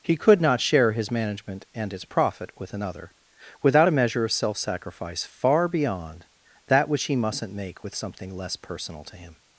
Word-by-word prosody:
He 165 -2 +1
could 205 +3 +7
not 130 -7 +3
share 120 -4 +5
his 110 0 -4
management 105 -4 -5
and 110 -3 -6
its 95 - -8
profit - - -1
with - - -11
another 100 -3 -8 0.5
without 150 +5 +7
a - - +5
measure 120 -5 +2
of 110 - -1
self 105 - +1
sacrifice - - -4
far 155 +7 +2
beyond 90 - -4 0.4
that 135 +3 +4
which 145 -1 0
he 140 - -1
mustn't 110 -3 -2
make 100 -3 -10
with - - -10
something 95 0 -7
less 90 -1 -5
personal 75 -2 -10
to - - -15
him. 85 -2 -19
110 Hz, 190 wpm, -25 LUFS, 95-140 Hz, 0.5 s, could